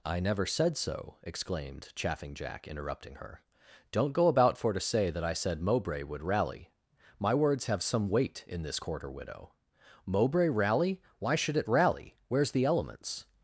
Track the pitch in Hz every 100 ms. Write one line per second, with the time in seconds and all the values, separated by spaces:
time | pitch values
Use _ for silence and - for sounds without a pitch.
0 | 82 87 92 101 92 - 165 156 - -
1 | - - - - - 85 71 65 - -
2 | 90 78 73 69 67 - - 76 71 69
3 | - - - - _ _ - - _ 104
4 | 139 139 170 131 123 - 117 95 - 113
5 | 95 82 82 82 95 80 85 123 90 73
6 | 73 71 80 104 78 - - _ _ _
7 | - - 120 131 151 139 - 101 - 117
8 | 101 107 - - - 87 76 - - 76
9 | 71 67 - - 92 _ _ _ - -
10 | - 95 127 175 170 107 101 117 180 190
11 | _ _ 110 156 - 147 110 127 170 73
12 | - _ _ 131 147 131 131 165 69 53
13 | - - - _